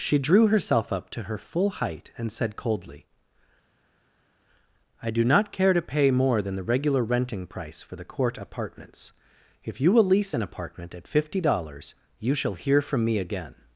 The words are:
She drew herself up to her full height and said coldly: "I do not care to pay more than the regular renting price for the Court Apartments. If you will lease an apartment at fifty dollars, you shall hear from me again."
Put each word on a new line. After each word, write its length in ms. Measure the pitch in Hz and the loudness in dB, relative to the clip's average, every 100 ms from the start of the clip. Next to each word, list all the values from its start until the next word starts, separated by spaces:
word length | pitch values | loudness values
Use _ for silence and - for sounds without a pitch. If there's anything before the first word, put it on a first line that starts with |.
She 140 | - 147 | 2 0
drew 300 | 135 196 220 | 6 6 6
herself 440 | 208 - 123 - | 2 2 0 0
up 200 | 95 - | -4 -4
to 120 | - | -10
her 140 | 95 107 | -6 -8
full 320 | - 170 196 | -4 -2 0
height 400 | - 107 78 - - | 0 -4 -4 -12 -8
and 140 | 113 | -6
said 240 | - 113 | -4 -4
coldly: 500 | - 120 104 - 73 _ _ _ _ _ _ _ _ _ _ _ _ _ _ _ _ _ _ _ _ | -4 -2 -4 -6 -18 _ _ _ _ _ _ _ _ _ _ _ _ _ _ _ _ _ _ _ _
"I 80 | 117 | -2
do 120 | 113 | 2
not 280 | 117 160 214 | 4 4 2
care 200 | - 190 | 2 2
to 220 | 175 - | 2 0
pay 160 | 147 139 | 2 4
more 320 | 127 131 113 | 4 2 2
than 140 | 98 | 0
the 140 | 95 92 | -4 0
regular 340 | 127 147 135 | 0 2 0
renting 420 | 113 123 123 101 | 2 0 0 -4
price 380 | 90 - 78 - | -6 -10 -10 -12
for 120 | - | -12
the 160 | 87 87 | -12 -10
Court 280 | - 123 - | -2 -2 -2
Apartments. 760 | 101 - 107 - - - - _ _ _ _ _ | -10 -8 -8 -8 -16 -14 -16 _ _ _ _ _
If 160 | - 104 | -10 0
you 120 | 147 | 4
will 120 | 226 | 6
lease 320 | 190 196 196 | 6 2 2
an 80 | 131 | -2
apartment 540 | 104 - 87 - 87 | -2 -6 -10 -8 -12
at 100 | 87 | -12
fifty 360 | - 147 156 190 | -2 -2 0 -2
dollars, 540 | 160 98 80 71 - - _ _ | 0 0 -4 -12 -14 -16 _ _
you 140 | 110 | -2
shall 180 | 143 117 | -2 -2
hear 280 | 90 - 143 | -4 2 2
from 220 | 139 127 | 2 0
me 160 | 113 110 | 0 0
again." 380 | 90 98 82 - _ | -2 -6 -8 -16 _